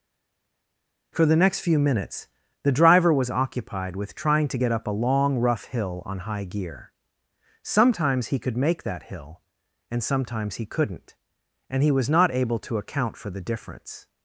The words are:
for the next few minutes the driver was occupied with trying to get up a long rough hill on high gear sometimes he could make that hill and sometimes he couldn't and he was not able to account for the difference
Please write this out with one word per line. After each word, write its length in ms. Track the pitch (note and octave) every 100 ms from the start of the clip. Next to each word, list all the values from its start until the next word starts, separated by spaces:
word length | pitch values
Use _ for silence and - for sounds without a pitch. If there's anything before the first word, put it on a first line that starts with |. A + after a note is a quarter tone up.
| _ _ _ _ _ _ _ _ _ _ _
for 120 | - D#3
the 100 | D#3+
next 240 | F#3 -
few 180 | F3 D#3
minutes 480 | C#3+ A2+ F2+ - - _ _ _
the 80 | C#3+
driver 420 | B2+ E3 F3+ E3+
was 160 | D3 B2
occupied 680 | G2+ C3 B2 - G2 F#2 F2+
with 200 | G2+ -
trying 320 | D#3 D3+ D3
to 100 |
get 160 | B2 A#2+
up 160 | A2+ -
a 120 | G#2
long 400 | A#2+ C3+ C#3 C3
rough 260 | A#2+ A#2
hill 380 | - B2 G2 F2+
on 140 | - F#2+
high 260 | G2+ G#2
gear 480 | F#2+ G#2 F2 C2 A1+ _ _ _ _ _ _ _
sometimes 680 | - - B3+ A3 D3+ C3 A#2
he 100 | C3+
could 180 | C3 A2+
make 260 | C#3+ E3+
that 280 | A2 F2 -
hill 300 | F2 D2 D#2+ _ _ _ _ _
and 140 | A#2+
sometimes 500 | - C3+ B2+ A#2 G#2
he 100 | -
couldn't 520 | A2 - C3 F#2 - _ _ _ _ _ _
and 140 | C3
he 80 | D3+
was 180 | C3+ A#2+
not 220 | D#3+ F3+
able 280 | B2 A#2+ A2+
to 180 | - A2
account 400 | - C#3+ A#2 -
for 120 | G#2+
the 120 | F#2
difference 680 | F2+ A2+ - C2 - - - _